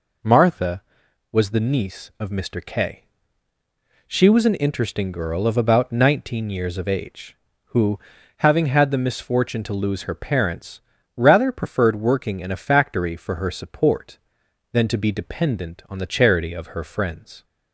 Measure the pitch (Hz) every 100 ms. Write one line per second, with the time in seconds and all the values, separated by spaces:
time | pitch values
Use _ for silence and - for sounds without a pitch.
0 | _ _ 110 120 175 - 90 90 _ _
1 | _ _ _ 110 101 110 113 139 98 -
2 | - _ 101 98 - 92 - - 90 85
3 | _ _ _ _ _ _ _ _ _ _
4 | _ - 185 226 220 196 143 - 113 -
5 | 95 85 82 85 113 113 113 117 127 117
6 | 131 143 - 117 110 95 90 90 90 98
7 | - - - _ _ _ _ 123 104 104
8 | - _ _ _ 151 156 151 143 143 135
9 | 127 - - 123 123 113 104 101 101 98
10 | - 87 - 139 95 85 - - _ _
11 | _ - 127 190 262 - - - 113 107
12 | 110 135 - 95 92 92 - 143 139 98
13 | 87 82 - 85 92 - - - 156 -
14 | - - _ _ _ _ _ 120 113 110
15 | 107 101 - - 165 101 85 85 _ 95
16 | 92 - 120 90 82 85 85 85 82 -
17 | 95 80 - - _ _ _